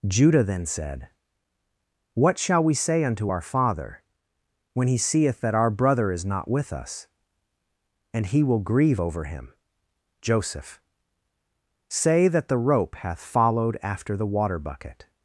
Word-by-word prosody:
Judah 135 - +5
then 95 -4 -5
said: 70 -6 -7 1.0
"What 160 +10 +3
shall 170 -3 +2
we 160 -1 +3
say 160 +3 +1
unto 110 -6 -2
our 90 -2 -3
father, 125 +4 -2 0.7
when 125 0 0
he 125 -1 +2
seeth 145 +3 +1
that 110 -2 -1
our 115 +1 +3
brother 120 -1 +2
is 90 0 -5
not 95 +1 -5
with 135 - -2
us, 65 -6 -10 1.1
and 110 -4 -3
he 150 +9 +3
will 120 -5 +2
grieve 125 - +2
over 85 -1 -4
him?" 65 -4 -13 0.7
Joseph: 110 -4 -3 1.1
"Say 165 +3 +4
that 170 -4 0
the 130 - +1
rope 135 +2 +1
hath 85 -2 -8
followed 115 +1 +1
after 100 +1 -6
the 110 - -2
water 105 -4 -1
bucket." 75 0 -14
115 Hz, 145 wpm, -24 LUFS, 95-135 Hz, 1.1 s, Judah